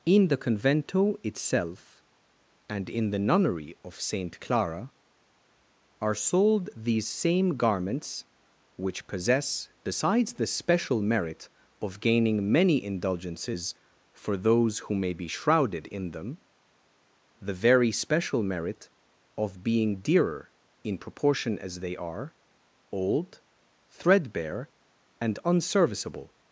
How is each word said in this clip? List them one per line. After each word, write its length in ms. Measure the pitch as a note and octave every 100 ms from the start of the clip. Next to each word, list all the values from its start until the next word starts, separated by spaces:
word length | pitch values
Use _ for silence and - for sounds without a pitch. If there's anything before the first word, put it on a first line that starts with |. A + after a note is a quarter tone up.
In 240 | - G3+ F#3
the 80 | C#3
convento 800 | C3 G#2+ C3 D3+ - F#3+ G3+ -
itself 760 | G#2+ - - A#2+ E2+ F2+ - _ _ _ _ _ _ _ -
and 220 | G#2 F#2
in 220 | A#2 A2
the 80 | G2+
nunnery 560 | G2+ F3 E3 F2 D2+ -
of 160 | - -
Saint 380 | - G2+ F2+ -
Clara 500 | - A#2+ F2+ E2 C3+ _ _ _ _ _ _ _ _ _ _ _
are 140 | G#2+
sold 560 | G#2+ - F3+ G#3 G#3+ F3+
these 320 | - A2+ A2 G#2+
same 480 | - E3+ F3+ F#3+
garments 720 | C3 A2+ G2 F#2 C3+ - - - _ _ _ _ -
which 280 | F#2 F2+
possess, 640 | - F#2 F#2 C3 - - - _
besides 500 | - - D#3+ A3+ A#3
the 140 | - A2+
special 560 | - - F3 - A#2
merit 460 | G#2 A2 E2 D#2+ - _ _ _
of 180 | G#2 F#2+
gaining 500 | A2+ A#2 A2+ G#2+ G2+
many 320 | C3+ F#3+ C#3+
indulgences 920 | G2+ F#2+ F#2+ F2+ F2+ E2 - F2+ E2+ - _ _ _
for 280 | - - G2
those 400 | G#2+ A#2 A#2 G#2+
who 140 | -
may 180 | G2+ F#2+
be 160 | F2 F2
shrouded 600 | - - D#3+ B2 E2+ -
in 260 | G2+ F#2
them, 260 | D#2+ G2 E3 _ _ _ _ _ _ _ _ _ _
the 120 | G2
very 360 | F#2 A2+ B2+ A#2+
special 540 | - - D#3 - C3
merit 460 | G2 F2+ E2+ G#2+ - _ _ _ _ -
of 280 | G#2+ F#2
being 320 | G#2+ A2+ A2 G2
dearer 560 | G#2 F3 G#2 D2 - _ _ _
in 120 | A2+ F#2+
proportion 640 | - - C#3+ C#3 A#2+ G#2
as 220 | F#2+ F2+
they 160 | F2+ F2
are 380 | E2+ E2+ C#3+ _ _ _ _ _ _
old, 480 | G2 F#2 C3 F3+ - _ _ _ _ _
threadbare, 800 | - E3+ G3 C3+ F#2+ D#2 F#2+ C#3+ _ _ _ _ _
and 200 | A#2 G#2
unserviceable. 840 | E3+ F3+ - G3+ D#3 G2+ - D#2 C2+ _ _